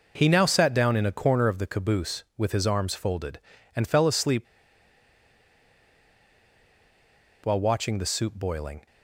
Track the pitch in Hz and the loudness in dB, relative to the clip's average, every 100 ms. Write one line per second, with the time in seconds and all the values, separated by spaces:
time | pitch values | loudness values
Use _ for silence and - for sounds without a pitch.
0 | _ - 151 175 190 - 160 123 120 113 | _ 2 4 4 4 4 2 4 2 2
1 | 104 - 139 127 117 95 98 104 95 104 | 0 0 0 4 2 0 -4 -2 0 -2
2 | 82 - _ - 107 107 101 101 95 - | -2 -10 _ -6 -2 0 0 0 -2 -4
3 | 104 90 76 - _ - _ - 113 151 | -4 -4 -6 -12 _ -20 _ -6 0 2
4 | 160 - 143 123 _ _ _ _ _ _ | 2 0 0 -2 _ _ _ _ _ _
5 | _ _ _ _ _ _ _ _ _ _ | _ _ _ _ _ _ _ _ _ _
6 | _ _ _ _ _ _ _ _ _ _ | _ _ _ _ _ _ _ _ _ _
7 | _ _ _ _ 107 101 104 113 - 107 | _ _ _ _ -2 0 0 0 -2 -4
8 | 90 - 110 101 95 80 73 73 _ _ | -4 -4 -4 -4 -6 -6 -8 -12 _ _